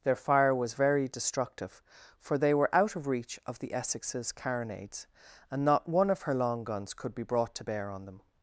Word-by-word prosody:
Their 130 -2 +3
fire 140 -1 +5
was 120 -2 -2
very 140 +1 +3
destructive, - - -4 0.4
for 150 - -2
they 145 0 +4
were 145 0 +3
out 195 +4 +5
of 160 -5 -7
reach 125 -3 -3
of 125 -1 -9
the - - -9
Essex's 125 -1 -3
carronades, 110 -6 -6 0.4
and 135 +1 -3
not 145 +3 +4
one 185 +4 +4
of 195 - 0
her 145 - -1
long 120 -2 0
guns 100 -4 -6
could - - -8
be 120 - -6
brought 115 0 0
to - - -7
bear 105 -2 -5
on 95 0 -11
them. 100 0 -17
125 Hz, 205 wpm, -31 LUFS, 115-145 Hz, 0.4 s, fire